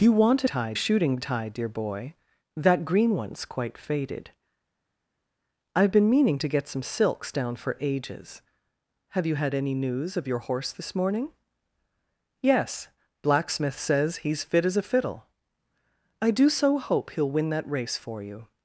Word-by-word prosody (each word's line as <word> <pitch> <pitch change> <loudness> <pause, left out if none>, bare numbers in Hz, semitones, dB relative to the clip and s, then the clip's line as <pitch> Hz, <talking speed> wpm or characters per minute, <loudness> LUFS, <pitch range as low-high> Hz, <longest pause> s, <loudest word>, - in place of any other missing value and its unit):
You 230 +2 +9
want 230 +4 +5
a - - +5
tie 120 - -1
shooting 155 - +2
tie, 120 -4 -3
dear 115 +1 -5
boy; 110 - -6 0.4
that 180 +3 +4
green 205 +8 +3
one's - - -6
quite 120 -3 -6
faded. 145 -3 -5 1.4
I've 195 +2 +4
been 210 +1 +6
meaning 255 - +5
to 150 - -2
get 145 0 0
some 135 -3 -6
silks 215 - 0
down 125 -4 -3
for - - -5
ages. 135 -2 -6 0.7
Have 185 -2 -1
you 160 -2 0
had 140 -2 -1
any 135 0 -1
news 135 +6 -3
of - - -3
your 125 -2 -2
horse 130 +2 -4
this 180 - -9
morning?" 200 - -1 1.1
"Yes, 265 -1 +2 0.3
Blacksmith 145 -1 +1
says 150 +1 0
he's 150 0 -3
fit 170 +1 +4
as 185 +2 +1
a 205 - +3
fiddle." 255 +5 -1 0.9
"I 225 +1 +3
do 275 +6 +6
so 285 -1 +3
hope - - -1
he'll 145 -4 -1
win 155 +2 0
that 155 -2 -3
race 125 -5 -2
for 110 -3 -10
you. 105 +2 -13
150 Hz, 165 wpm, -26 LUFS, 130-205 Hz, 1.4 s, You